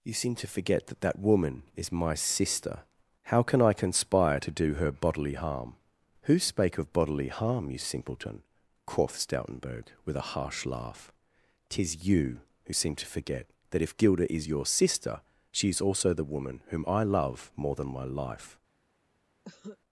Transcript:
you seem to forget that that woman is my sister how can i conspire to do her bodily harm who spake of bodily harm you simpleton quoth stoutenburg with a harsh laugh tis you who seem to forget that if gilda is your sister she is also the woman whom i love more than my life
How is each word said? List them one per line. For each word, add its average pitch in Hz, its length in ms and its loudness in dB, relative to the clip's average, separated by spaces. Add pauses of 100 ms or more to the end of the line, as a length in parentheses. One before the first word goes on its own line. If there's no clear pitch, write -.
you 117 100 -8
seem 123 220 -2
to - 120 -8
forget - 400 0
that - 140 -10
that - 180 0
woman 92 440 4 (120)
is - 160 -8
my 85 240 0
sister - 640 -2 (460)
how 120 180 6
can 131 180 4
i 110 120 8
conspire 90 640 4
to - 120 -4
do 78 240 2
her 76 160 0
bodily 73 440 0
harm 67 400 -6 (480)
who 160 160 4
spake - 400 0
of 78 140 -6
bodily 73 340 2
harm 107 420 -2
you 64 80 -6
simpleton - 640 -8 (460)
quoth - 280 0
stoutenburg 62 760 -6 (140)
with 76 120 -4
a 67 140 -4
harsh - 360 -6
laugh 60 460 -8 (580)
tis 82 340 -2
you 78 380 4 (240)
who - 80 -8
seem 76 240 0
to - 180 -12
forget 69 360 -6 (220)
that 82 100 2
if - 160 -4
gilda 92 340 6
is 78 160 -2
your 76 200 -2
sister - 540 0 (300)
she - 180 0
is 87 120 0
also 95 340 2
the 78 160 -4
woman 67 380 -6
whom 80 180 -4
i 101 180 2
love 78 520 -2
more 71 200 -2
than 69 120 -4
my 65 160 -8
life 65 540 -8 (1300)